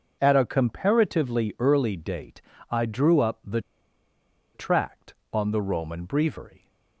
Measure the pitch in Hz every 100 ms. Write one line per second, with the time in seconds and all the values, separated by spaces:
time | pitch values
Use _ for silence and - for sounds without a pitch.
0 | _ _ 143 139 123 135 123 - 190 226
1 | 214 170 131 117 107 - 131 143 120 90
2 | 80 85 60 - _ - - 117 117 107
3 | 151 165 113 - - 113 - _ _ _
4 | _ _ _ _ _ - - 175 101 _
5 | - _ _ 110 104 107 98 87 80 85
6 | 87 143 156 - 110 - _ _ _ _